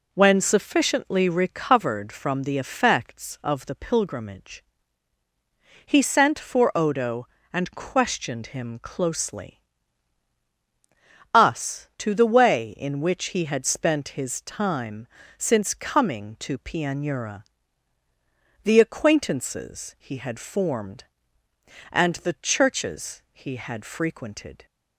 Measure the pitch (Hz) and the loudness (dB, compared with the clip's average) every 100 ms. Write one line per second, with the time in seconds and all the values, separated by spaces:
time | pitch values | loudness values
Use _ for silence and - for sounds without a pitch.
0 | _ - 196 196 - 208 - 339 - 269 | _ 4 6 6 4 0 2 0 0 -2
1 | - 190 185 170 185 - - 247 143 104 | -2 0 0 0 -2 -4 2 2 4 -4
2 | 101 - 147 135 135 139 135 - 247 147 | -8 -8 -4 -4 -2 -4 -6 2 4 4
3 | - _ - - - 143 - 135 - 233 | 0 _ -16 -8 -4 -4 -6 -12 -2 -2
4 | 196 131 107 95 - - _ _ _ _ | 0 -6 -10 -14 -18 -20 _ _ _ _
5 | _ _ _ _ _ _ _ - _ 294 | _ _ _ _ _ _ _ -20 _ 2
6 | - - 277 311 - 254 247 - 156 139 | 4 4 4 2 -2 2 2 2 0 0
7 | 123 117 120 _ _ 175 180 - - 262 | -4 -4 -10 _ _ -6 -6 -8 -2 0
8 | 240 - - 113 110 135 120 117 - - | 0 -4 -8 -8 -10 -10 -10 -12 -12 -4
9 | 175 160 - 104 - _ _ _ _ _ | -2 -2 -6 -8 -14 _ _ _ _ _
10 | _ _ _ _ _ _ _ _ _ _ | _ _ _ _ _ _ _ _ _ _
11 | _ _ _ 226 185 - - - - - | _ _ _ 6 6 4 -8 -10 -16 -6
12 | - 208 233 240 240 139 113 - 139 143 | -4 2 6 8 6 4 -2 -8 -6 -2
13 | 165 180 - 185 151 143 - - 175 151 | -2 -2 -4 -4 -2 -2 -2 0 0 0
14 | 139 - 131 - - - 202 147 113 107 | -4 -8 -8 -8 -10 -4 -2 -2 -6 -10
15 | 120 - - _ - 220 - - - 302 | -16 -20 -20 _ 2 2 2 -6 0 0
16 | 226 110 104 113 - 135 - 170 143 139 | 2 -4 -10 -12 -8 -8 -6 -6 -4 -4
17 | 147 135 110 101 _ _ _ _ _ _ | -4 -4 -6 -12 _ _ _ _ _ _
18 | _ _ _ _ _ _ 202 226 214 - | _ _ _ _ _ _ 4 6 6 4
19 | 311 311 - 139 - - 60 - - _ | 4 4 2 -4 -4 -10 -10 -14 -16 _
20 | _ 135 127 113 - 208 180 120 98 98 | _ -10 -8 -10 -6 -2 -2 -2 -6 -14
21 | _ _ _ _ _ _ _ - - - | _ _ _ _ _ _ _ -20 -4 2
22 | 175 165 180 - - - 269 - 101 76 | 2 0 -6 -6 -4 2 2 2 -8 -8
23 | - - _ _ - 123 - 117 - - | -14 -14 _ _ -12 -10 -10 -10 -12 -6
24 | 165 - 113 104 - 67 - _ _ | -6 -6 -14 -12 -16 -18 -20 _ _